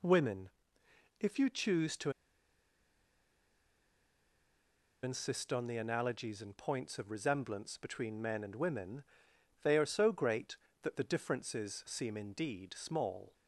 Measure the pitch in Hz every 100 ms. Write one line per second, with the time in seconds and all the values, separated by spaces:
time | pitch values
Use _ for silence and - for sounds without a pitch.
0 | 175 180 131 95 92 _ _ _ _ -
1 | _ _ 202 - 269 - 226 175 156 -
2 | 147 - _ _ _ _ _ _ _ _
3 | _ _ _ _ _ _ _ _ _ _
4 | _ _ _ _ _ _ _ _ _ _
5 | 127 127 - 131 - 127 120 117 113 117
6 | 123 117 117 101 104 - - 135 - -
7 | 101 107 143 143 117 101 - - - -
8 | 117 107 113 107 104 107 175 127 92 131
9 | - - _ _ _ _ 147 151 147 -
10 | 214 196 127 110 - - _ _ 151 -
11 | - 165 - 139 - 123 104 - - -
12 | 120 107 104 98 160 95 95 - - 160
13 | 107 95 - _